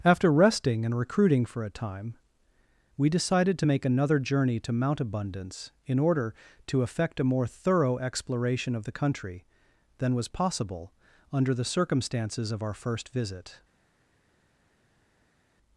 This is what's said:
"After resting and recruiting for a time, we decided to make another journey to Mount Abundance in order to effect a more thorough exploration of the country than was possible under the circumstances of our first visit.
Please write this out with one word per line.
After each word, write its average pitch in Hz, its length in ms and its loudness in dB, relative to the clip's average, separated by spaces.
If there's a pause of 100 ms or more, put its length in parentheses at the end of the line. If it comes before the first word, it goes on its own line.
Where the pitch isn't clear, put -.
"After 175 300 6
resting 143 500 4
and 117 140 -2
recruiting 131 480 4
for 117 180 -10
a 107 60 -8
time, 101 460 -10 (840)
we 143 120 4
decided 180 500 2
to 165 60 0
make 143 220 2
another 139 340 4
journey 127 420 0
to - 120 -6
Mount 131 280 -2
Abundance 98 720 -8 (160)
in 131 120 0
order 143 360 0 (320)
to 131 160 0
effect - 380 -4
a 131 40 2
more 127 220 2
thorough 147 520 0
exploration 123 760 -4
of 110 100 -6
the 113 80 -10
country 104 540 -4 (540)
than 127 160 0
was 120 120 -4
possible 101 680 -6 (380)
under 135 220 2
the 120 120 -2
circumstances 117 840 -2
of 107 120 -6
our 107 100 -6
first - 360 -8
visit. 98 500 -8 (2250)